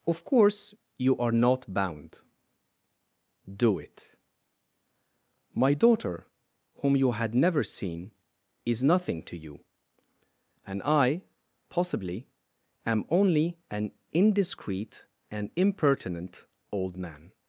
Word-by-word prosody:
Of 165 0 -1
course 205 -3 +4 0.2
you 130 0 +2
are 120 -1 0
not 120 -1 +2
bound 90 -7 -4 1.3
do 100 +1 +2
it. - - -19 1.4
My 135 +2 +3
daughter, 180 - +2 0.5
whom 140 0 +3
you 135 -2 +3
had 115 -1 -3
never 150 +4 +3
seen, 90 +2 -3 0.5
is 120 +1 -1
nothing 165 - +2
to 85 - -10
you; 75 -3 -14 1.0
and 100 0 -6
I, 150 +2 +3 0.5
possibly, 120 - -3 0.6
am 110 -2 0
only 170 -2 +3
an 105 0 -3 0.2
indiscreet 170 - 0 0.3
and 105 -1 -5
impertinent 140 - 0 0.3
old 95 -3 -3
man. 85 -1 -11
120 Hz, 105 wpm, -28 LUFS, -, 1.4 s, course